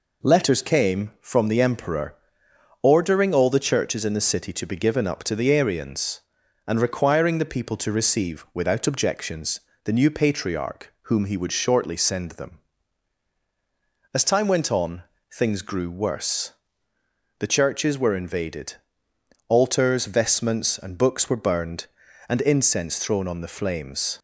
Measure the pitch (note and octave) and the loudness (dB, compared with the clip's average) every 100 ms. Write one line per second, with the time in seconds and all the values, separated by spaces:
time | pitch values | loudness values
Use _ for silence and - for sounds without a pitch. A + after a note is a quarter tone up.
0 | _ _ C3 F3 - B2+ - D#3 G2+ F#2+ | _ _ 4 4 4 0 2 2 2 0
1 | G#2 _ - B2+ A2 A2+ B2+ A#2 - D#2 | -4 _ 0 2 4 4 2 0 -4 -4
2 | D2 - _ _ _ _ _ _ C3 D#3 | -6 -10 _ _ _ _ _ _ 4 4
3 | F3+ F#3+ G3 D3 B2+ C#3 - B2 - A#2 | 4 2 4 4 4 2 2 0 0 -2
4 | G#2 G#2 - F#2+ - - F2 F2+ A2 B2 | -2 0 0 -2 -4 -8 -8 -2 0 0
5 | G2 - - G#2+ B2+ D3 B2+ F2 C#2 C#2 | -2 -4 -4 0 2 2 2 -2 -6 -8
6 | - - _ _ _ _ - A2+ A#2+ - | -8 -8 _ _ _ _ -2 0 0 2
7 | C#3 D3+ E3+ E3 D#3 B2+ A2 A2 - G#2+ | 2 4 2 0 -2 -4 -4 -4 -2 0
8 | - A#2 F2+ D#2 - E2+ F2 A2+ - C#3 | 0 0 -2 -6 -10 -4 0 0 0 0
9 | G2+ - - D#2+ D#2 - _ _ - A2+ | -2 -2 -8 -8 -6 -8 _ _ -2 2
10 | D3 D3+ D3 C#3+ F#2+ D#2+ C2+ - - _ | 2 4 0 0 -4 -4 -6 -8 -18 _
11 | - A2+ G2 G2 F2+ - - B2 - E2+ | 0 0 0 -2 -2 -2 2 2 0 -4
12 | - F#2+ F2 - C2+ E2 _ _ _ _ | -2 -2 -6 -10 -14 -14 _ _ _ _
13 | _ _ _ _ _ _ _ _ _ _ | _ _ _ _ _ _ _ _ _ _
14 | _ C3+ - G3 G#3 F3+ D3 G#2 E2+ F2 | _ -2 2 2 4 2 2 -2 -2 -6
15 | - _ _ - A#2 G2+ F#2+ G2 F2 F2 | -14 _ _ -2 -2 -2 -4 -4 -4 -4
16 | G2+ C2+ - - - _ _ _ _ _ | -4 -2 -4 -6 -8 _ _ _ _ _
17 | _ _ _ _ G#2 - C#3 C3+ D#3 C#3 | _ _ _ _ -2 2 2 2 -2 2
18 | B2 F#2+ F2+ F#2 D#2+ D#2 C#2+ - _ _ | 0 0 -2 -4 -4 -8 -12 -16 _ _
19 | _ _ _ _ _ A#2 B2+ - B2+ B2+ | _ _ _ _ _ 4 4 2 2 0
20 | G#2 A#2 A2 - A#2 A2+ - - F#2+ F2+ | 0 0 2 0 0 0 -2 -4 -10 2
21 | B2+ C3 - A#2 G2+ F2 E2+ E2+ - _ | 2 2 -2 0 0 0 -2 -8 -12 _
22 | _ - - A#2+ B2 C#3+ - G2+ E2 - | _ -20 -4 0 2 2 2 0 -4 -6
23 | - G#2 F#2 E2+ E2+ - G2 E2+ C#2 C#2 | -2 -2 -2 -6 -8 -4 -2 -2 -6 -6
24 | - - | -6 -4